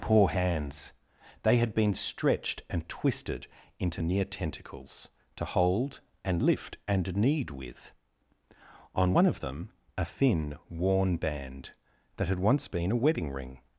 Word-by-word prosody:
Poor 110 Hz, -3 st, +6 dB
hands! 80 Hz, -6 st, -1 dB, 0.5 s
They 120 Hz, -, +6 dB
had 115 Hz, -3 st, +1 dB
been 105 Hz, -2 st, +3 dB
stretched -, -, 0 dB
and 85 Hz, -1 st, -3 dB
twisted -, -, -1 dB, 0.3 s
into 90 Hz, -2 st, -1 dB
near 90 Hz, +4 st, +1 dB
tentacles 95 Hz, -5 st, -7 dB, 0.3 s
to -, -, -3 dB
hold 100 Hz, +10 st, +1 dB, 0.2 s
and 90 Hz, -3 st, 0 dB
lift -, -, +1 dB
and 95 Hz, -2 st, 0 dB
knead 130 Hz, -, +2 dB
with; 65 Hz, -4 st, -11 dB, 1.0 s
on 90 Hz, 0 st, +3 dB
one -, -, +7 dB
of -, -, +2 dB
them 70 Hz, +5 st, -6 dB, 0.3 s
a -, -, 0 dB
thin, 80 Hz, -, +1 dB
worn 95 Hz, +1 st, +2 dB
band 70 Hz, -4 st, -5 dB, 0.5 s
that -, -, 0 dB
had 95 Hz, 0 st, 0 dB
once 115 Hz, +10 st, +3 dB
been 85 Hz, +1 st, -2 dB
a 120 Hz, -, +3 dB
wedding 120 Hz, -, +2 dB
ring. 65 Hz, -1 st, -9 dB
90 Hz, 145 wpm, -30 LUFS, 80-100 Hz, 1.0 s, one